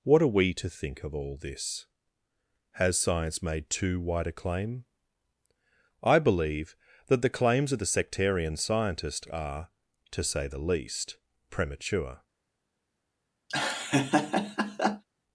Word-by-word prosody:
What 155 Hz, +4 st, +8 dB
are 145 Hz, -7 st, +4 dB
we 95 Hz, -3 st, +5 dB
to -, -, -4 dB
think -, -, -9 dB
of -, -, -8 dB
all 70 Hz, -2 st, -6 dB
this? 70 Hz, -2 st, -5 dB, 0.9 s
Has 90 Hz, -1 st, +3 dB
science 80 Hz, -2 st, +1 dB
made 80 Hz, -2 st, -4 dB
too 90 Hz, -2 st, 0 dB
wide 85 Hz, -1 st, -1 dB
a 85 Hz, -, -3 dB
claim? 100 Hz, +9 st, -5 dB, 1.2 s
I -, -, +8 dB
believe 75 Hz, -2 st, +1 dB, 0.3 s
that 130 Hz, -2 st, +4 dB
the 130 Hz, -, +4 dB
claims 125 Hz, +4 st, +3 dB
of 135 Hz, -, +2 dB
the 100 Hz, -, -4 dB
sectarian 90 Hz, -3 st, +1 dB
scientist 110 Hz, -1 st, -1 dB
are, 75 Hz, +1 st, -7 dB, 0.4 s
to -, -, -4 dB
say 70 Hz, -, 0 dB
the 70 Hz, 0 st, -9 dB
least, 85 Hz, +4 st, -2 dB, 0.3 s
premature. 70 Hz, -2 st, -3 dB
85 Hz, 115 wpm, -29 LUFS, 80-100 Hz, 1.2 s, What